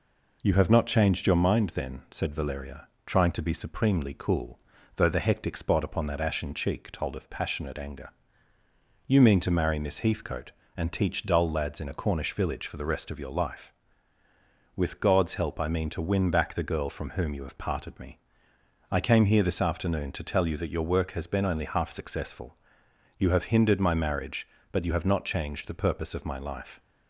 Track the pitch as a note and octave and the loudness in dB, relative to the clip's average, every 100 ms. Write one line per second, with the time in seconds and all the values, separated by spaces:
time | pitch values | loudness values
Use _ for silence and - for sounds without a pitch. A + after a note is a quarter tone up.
0 | _ _ _ _ G#2 F2+ F2+ A#2 - A#2 | _ _ _ _ 2 4 6 6 6 4
1 | G2+ F2+ - F2 F2+ A2+ G#2 - C2 C2+ | 4 4 4 4 4 4 0 -2 -6 -8
2 | _ - D#2 D2 D2 C#2 C2+ C#2 - _ | _ -6 -4 -2 -4 -4 -8 -14 -18 _
3 | - - F2+ - D#2 D#2+ F#2 - A2 F#2 | -2 2 2 2 -2 -4 -6 0 0 2
4 | C#2+ C2+ - C#2+ A#1+ G#1+ _ _ _ - | -2 -6 -2 -2 -2 -14 _ _ _ 0
5 | E2+ E2+ G#2 G#2 - - - E2 D#2 - | 2 2 0 0 -2 -4 0 0 0 -4
6 | D2+ C#2+ D#2 - D2 D2 - D2+ - - | -4 -2 -4 -4 -6 -4 -4 -4 -8 -6
7 | C#2+ C#2 - - F2+ - D2 C#2 C#2+ C#2 | -6 -6 -12 -6 -6 -4 -6 -8 -10 -10
8 | - _ _ _ _ _ _ _ _ _ | -14 _ _ _ _ _ _ _ _ _
9 | - C3+ A#2+ G2 F2 F2 D#2+ D#2 D2 - | 2 8 8 8 4 2 2 0 -4 -2
10 | A2+ A2 - B1+ - _ _ - E2 - | -2 -2 -6 -10 -12 _ _ -4 -4 0
11 | G2 - F#2 F2 E2+ D#2 D2 - D2 C#2+ | 0 -2 2 2 2 0 -4 -6 -8 -4
12 | G#2+ E2+ D2 - F2+ B1+ - D2 D2+ D#2 | -2 -2 -2 -2 -2 -2 -8 -6 -4 -4
13 | - D2+ C2+ D2+ D#2+ - - _ _ _ | -4 -8 -6 -2 -4 -6 -20 _ _ _
14 | _ _ _ _ _ _ _ - F2 - | _ _ _ _ _ _ _ -4 -4 2
15 | G#2 F#2+ F2+ - D#2+ - D#2 D#2+ D#2+ - | 4 4 4 -2 -4 -2 -2 -2 -2 -4
16 | E2 G2 F#2 E2 D2+ - D#2 D#2+ C#2+ - | 0 2 2 2 0 -4 -2 -2 -2 -6
17 | D#2 - D#2+ C#2+ C2+ - - C#2+ - - | -6 -4 -4 -4 -10 -10 -6 -6 -8 -14
18 | C2+ - _ _ _ _ _ _ _ F#2 | -16 -16 _ _ _ _ _ _ _ -2
19 | - A2+ G2+ A2 F2+ - F2 D#2+ F2+ D#2+ | 4 6 6 4 4 2 0 0 -2 -2
20 | C#2+ - - G2 F2 D2 E2 E2 D#2+ F#2 | -4 -8 -2 0 0 -2 -4 -2 2 2
21 | F2 - E2 G2 G2 D#2 D2+ F2+ D#2+ - | 0 -4 -2 0 0 -2 -2 -2 -2 -6
22 | - - C#2 - - _ _ _ _ _ | -6 -6 -6 -10 -16 _ _ _ _ _
23 | _ _ F#2 F2 - A2+ A2 F#2+ F#2 E2 | _ _ 2 2 4 4 4 4 2 2
24 | D#2 C#2+ C#2 - - _ _ F#2+ E2+ E2+ | 0 -2 -6 -10 -14 _ _ -2 0 0
25 | F2+ G2 - F2+ D2+ D2 - E2 G2 - | 2 0 0 -4 -4 -6 -10 -2 -2 -2
26 | D#2+ D#2 - C2+ C#2+ C2 - - _ _ | -4 -6 -6 -8 -8 -10 -14 -20 _ _